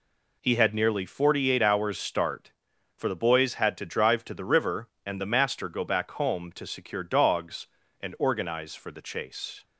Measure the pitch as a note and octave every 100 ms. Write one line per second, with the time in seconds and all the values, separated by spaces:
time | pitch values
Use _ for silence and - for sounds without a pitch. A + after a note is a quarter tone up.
0 | _ _ _ _ B2 A#2+ A2 G#2+ A2 G#2
1 | F#2 - D3 D3 C3 B2+ G#2+ G#2 G#2 G2
2 | - - E2 C#2 _ _ _ _ _ _
3 | A2 F2+ A#2 B2+ C3 - A2 G2 F#2 A2+
4 | A2 A#2 - F2+ F#2 D#3 A2 G#2 A#2 _
5 | G2+ G2 G2 A#2+ C3+ - F#2 F#2+ F2+ F#2
6 | - - C#3+ F#2 F2 - F#2 - - G2
7 | F2 C3+ B2+ F2 E2+ - - _ _ _
8 | F#2+ - C3+ A2 F2+ E2 D#2 - E2+ D2+
9 | - F#2 C2+ - - - _